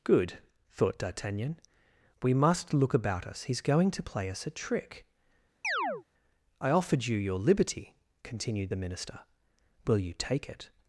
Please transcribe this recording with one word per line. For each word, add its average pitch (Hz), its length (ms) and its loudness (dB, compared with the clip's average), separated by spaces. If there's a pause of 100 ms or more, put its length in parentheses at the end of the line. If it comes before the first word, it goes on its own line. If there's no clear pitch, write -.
"Good," 107 360 4 (320)
thought 98 260 0
D'Artagnan; 104 640 -6 (600)
"we 127 100 4
must 151 400 4
look 135 220 4
about 101 320 0
us; - 160 -12
he's - 180 -4
going 170 300 4
to 180 120 -6
play 95 280 -6
us - 180 -8
a 151 40 -6
trick." - 540 -8 (1500)
"I 131 100 -2
offered 156 360 2
you 117 120 0
your 95 220 0
liberty," - 560 2 (260)
continued 104 480 -4
the 98 80 -4
minister; 90 460 -8 (680)
"will 110 120 4
you 87 140 -4
take - 360 -4
it? - 200 -18 (180)